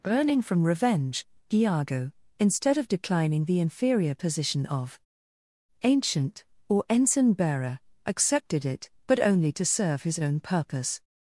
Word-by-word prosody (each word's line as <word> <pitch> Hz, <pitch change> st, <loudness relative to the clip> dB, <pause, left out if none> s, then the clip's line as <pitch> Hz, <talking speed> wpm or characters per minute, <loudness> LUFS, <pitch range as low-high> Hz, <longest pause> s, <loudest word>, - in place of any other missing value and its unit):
Burning 270 Hz, +6 st, +2 dB
from 185 Hz, -7 st, 0 dB
revenge, 165 Hz, -, 0 dB, 0.3 s
Iago, 145 Hz, -, 0 dB, 0.3 s
instead 210 Hz, +7 st, +3 dB
of 285 Hz, -, -3 dB
declining 160 Hz, -6 st, 0 dB
the 180 Hz, +2 st, +1 dB
inferior 170 Hz, -, 0 dB
position 150 Hz, -3 st, -2 dB
of 135 Hz, -2 st, -6 dB, 0.9 s
"ancient," 240 Hz, -, +1 dB, 0.2 s
or 205 Hz, -1 st, +2 dB
ensign 250 Hz, +1 st, +5 dB
bearer, 135 Hz, -8 st, -2 dB, 0.3 s
accepted 205 Hz, -, +1 dB
it, 135 Hz, -2 st, -6 dB, 0.2 s
but 260 Hz, -1 st, +4 dB
only 180 Hz, -9 st, +3 dB
to 185 Hz, 0 st, -4 dB
serve 165 Hz, -, +1 dB
his 165 Hz, 0 st, -2 dB
own 150 Hz, -1 st, -1 dB
purpose. 150 Hz, -6 st, -3 dB
170 Hz, 130 wpm, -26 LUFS, 145-220 Hz, 0.9 s, ensign